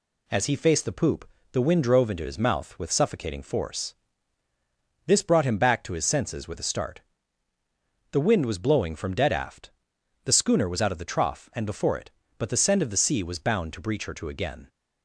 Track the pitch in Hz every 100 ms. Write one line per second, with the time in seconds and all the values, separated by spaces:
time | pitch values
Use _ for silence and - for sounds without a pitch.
0 | _ _ _ 104 117 139 165 151 - -
1 | 165 95 - _ _ 127 131 175 120 127
2 | 117 90 73 76 120 78 - - 82 -
3 | 147 - 82 71 - 117 73 - - _
4 | _ _ _ _ _ _ _ _ _ _
5 | - 202 - 165 135 104 127 117 - 85
6 | - 151 107 73 71 82 - 117 82 -
7 | _ _ _ _ _ _ _ _ _ _
8 | _ 143 165 220 123 92 113 151 85 80
9 | 98 95 139 80 65 - - _ _ _
10 | _ _ - - - 220 95 90 104 85
11 | 87 - 98 - - 123 104 - 160 71
12 | - _ _ _ 113 123 - 202 135 104
13 | - 135 85 87 123 107 80 80 104 107
14 | - 76 80 73 87 67 69 _ _ _